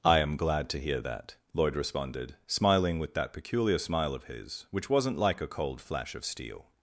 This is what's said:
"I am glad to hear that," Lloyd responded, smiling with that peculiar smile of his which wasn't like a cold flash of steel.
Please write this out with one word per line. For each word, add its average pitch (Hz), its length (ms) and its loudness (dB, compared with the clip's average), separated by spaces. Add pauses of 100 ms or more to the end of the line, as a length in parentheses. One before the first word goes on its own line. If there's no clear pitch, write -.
"I 82 140 8
am 73 180 4
glad 76 340 0
to 73 100 -4
hear 67 220 0
that," 60 340 -8 (180)
Lloyd 76 220 2
responded, 65 600 -4 (120)
smiling 92 520 4
with 78 160 -4
that 71 180 -2
peculiar 113 460 0
smile 80 360 0
of 62 100 -10
his 57 460 -14
which 98 180 -4
wasn't 131 280 2
like 92 240 2
a 78 60 -4
cold 67 340 -4
flash - 340 -8
of 57 100 -10
steel. 53 420 -10 (160)